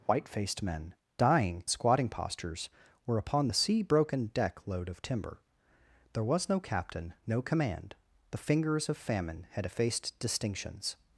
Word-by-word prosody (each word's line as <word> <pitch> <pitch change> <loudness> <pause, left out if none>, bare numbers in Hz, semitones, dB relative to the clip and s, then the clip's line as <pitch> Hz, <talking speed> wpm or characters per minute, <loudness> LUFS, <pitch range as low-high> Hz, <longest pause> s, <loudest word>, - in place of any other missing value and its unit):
White - - +2
faced 105 -1 -3
men, 85 -2 -5 0.2
dying 90 -2 +5
squatting 125 +1 +4
postures, 85 -6 -6 0.4
were 115 -2 +2
upon 145 +5 +2
the 120 - 0
sea 215 +2 +5
broken 150 - +3
deck 110 - -2
load 90 -2 -4
of 90 -1 -10
timber. - - -5 0.7
There 115 - 0
was 170 +8 +2
no 195 -1 +3
captain, 90 - -5
no 115 +2 +1
command, 155 0 -1 0.3
the - - -6
fingers 155 0 +2
of 150 - -1
famine 90 -6 -4
had 105 - -4
effaced 115 +5 -1
distinctions. 110 -4 -2
115 Hz, 150 wpm, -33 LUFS, 90-150 Hz, 0.7 s, dying